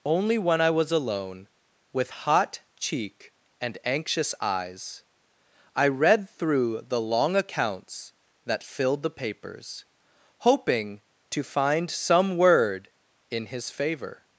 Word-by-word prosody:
Only 190 +10 +2
when 170 -6 +2
I 165 0 +5
was 160 0 +1
alone, 100 - -3 0.5
with - - -1
hot - - +1 0.2
cheek - - -6 0.3
and 120 -2 -5
anxious 150 +4 0
eyes, 90 0 -5 0.7
I 140 - +5
read 190 +9 +4
through 135 - -1
the 120 -2 -1
long 115 - +1
accounts 110 - -3 0.3
that - - -2
filled 140 +1 -1
the 160 - -1
papers, 125 -9 -9 0.6
hoping 110 - +2 0.3
to 145 - -2
find 145 +5 0
some 180 +3 +3
word 105 - +5 0.4
in 115 -1 -5
his 125 -2 -7
favor. 150 0 -5
140 Hz, 120 wpm, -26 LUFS, 115-165 Hz, 0.7 s, I